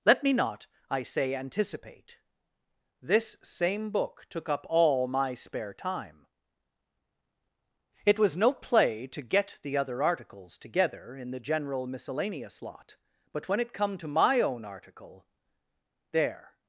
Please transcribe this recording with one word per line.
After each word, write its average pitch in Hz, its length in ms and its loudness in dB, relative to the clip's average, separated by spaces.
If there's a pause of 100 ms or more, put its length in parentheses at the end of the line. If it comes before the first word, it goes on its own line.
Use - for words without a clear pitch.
Let 254 180 6
me 277 100 4
not, 123 340 0 (220)
I 135 140 0
say, 135 320 0
anticipate. - 840 -4 (800)
This 180 400 2
same 202 480 0
book 196 400 -2
took 160 200 -6
up 147 180 -2
all 147 400 4
my 131 260 0
spare 110 400 -6
time. 101 520 -8 (1800)
It 208 120 6
was 180 200 4
no 233 160 4
play 135 540 2
to 147 140 -8
get 185 400 -2
the 139 140 -4
other 135 260 -2
articles 117 560 -4
together 123 580 -2
in 127 160 -8
the 127 80 -6
general 139 460 -4
miscellaneous 135 760 -6
lot, - 340 -14 (360)
but 147 160 -6
when 202 120 0
it 233 140 -4
come 202 240 -2
to 160 100 -8
my 196 320 4
own 127 240 0
article! 95 640 -16 (840)
There 143 440 -2 (120)